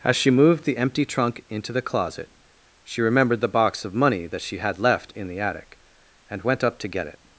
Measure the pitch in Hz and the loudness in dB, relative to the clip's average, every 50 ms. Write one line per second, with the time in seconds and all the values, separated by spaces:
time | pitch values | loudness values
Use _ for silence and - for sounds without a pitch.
0 | - 123 127 - - 139 127 127 143 160 170 151 - 151 127 113 123 135 127 147 | 2 0 0 2 4 4 6 8 6 6 6 4 0 -4 -2 0 -2 -2 0 -2
1 | 143 - - - 120 120 117 - _ _ 110 107 101 - 117 127 123 - - 110 | -4 -2 0 -2 -2 -2 -2 -8 _ _ -10 -10 -8 -4 -6 -6 -4 -2 -2 -2
2 | 90 82 - - - - _ _ _ _ _ _ _ _ _ _ _ - - - | -2 -2 -6 -10 -14 -14 _ _ _ _ _ _ _ _ _ _ _ -10 -4 0
3 | 117 113 120 135 131 120 120 107 117 107 101 117 113 101 - - - 101 90 117 | 0 4 4 4 4 4 2 0 0 0 2 2 2 2 0 -4 -10 -6 -2 2
4 | 139 143 117 90 85 80 92 87 - - 98 90 - 104 90 92 107 123 110 87 | 2 2 2 0 -4 -8 -8 -8 -8 -8 -8 -4 -4 -4 -4 0 2 2 2 2
5 | - - - 110 101 90 87 95 104 101 87 80 - _ - _ _ _ _ _ | -2 -12 -12 -12 -10 -8 -6 -4 -4 -4 -4 -6 -14 _ -20 _ _ _ _ _
6 | _ _ _ _ _ _ 107 98 90 120 131 127 - 117 - - - 98 92 95 | _ _ _ _ _ _ -12 -4 -2 -2 0 2 0 -2 -2 -4 -10 -6 -6 -6
7 | 82 73 - _ _ _ _ | -6 -6 -10 _ _ _ _